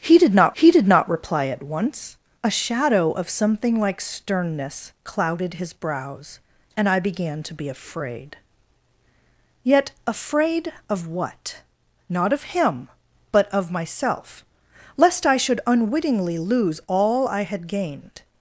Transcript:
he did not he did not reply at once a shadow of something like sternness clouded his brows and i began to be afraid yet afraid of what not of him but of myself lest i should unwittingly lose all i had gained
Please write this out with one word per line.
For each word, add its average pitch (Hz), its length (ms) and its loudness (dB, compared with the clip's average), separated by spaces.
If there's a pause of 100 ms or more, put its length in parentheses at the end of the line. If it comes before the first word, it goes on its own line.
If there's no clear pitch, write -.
he 330 160 8
did 302 160 6
not 180 240 4
he 330 160 8
did 302 160 4
not 180 240 4
reply 156 380 -2
at - 140 -6
once 156 540 -6 (260)
a 233 80 0
shadow 233 640 0
of - 160 -6
something 220 500 0
like 196 220 -2
sternness 160 920 -6 (120)
clouded 170 520 -2
his 175 200 -10
brows 139 640 -8 (380)
and 208 120 2
i 190 120 2
began 170 440 -4
to - 100 -12
be 151 140 -8
afraid 135 680 -10 (1300)
yet 277 280 2 (140)
afraid 320 680 -2 (180)
of 180 160 -2
what 165 520 -8 (500)
not 180 240 0
of - 120 -2
him 175 440 -2 (420)
but 202 220 4
of 185 200 -2
myself - 720 -6 (540)
lest - 280 4
i 269 100 4
should 247 300 0
unwittingly 233 720 0
lose 185 480 0
all 214 420 0
i 202 140 -4
had 185 260 -8
gained 185 540 -8 (180)